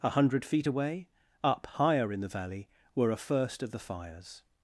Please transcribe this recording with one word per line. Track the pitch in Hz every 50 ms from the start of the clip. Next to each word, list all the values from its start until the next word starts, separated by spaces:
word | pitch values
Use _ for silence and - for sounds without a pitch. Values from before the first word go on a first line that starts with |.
| -
A | 127
hundred | - 143 143 131 127 131 -
feet | - - 151 143
away, | 151 123 139 143 147 160 185 175 _ _ _ _ _ _ _ -
up | 143 127 - - - -
higher | - 139 165 156 135 117 104
in | 104 98
the | 98
valley, | 92 - 101 92 92 95 98 98 _ _ _ _ _ _
were | 127 120 113
a | 110
first | - - - 147 135 131 120 - -
of | 135 113
the | 113 110
fires. | - - 95 87 87 85 80 85 87 - - - _ _ _ _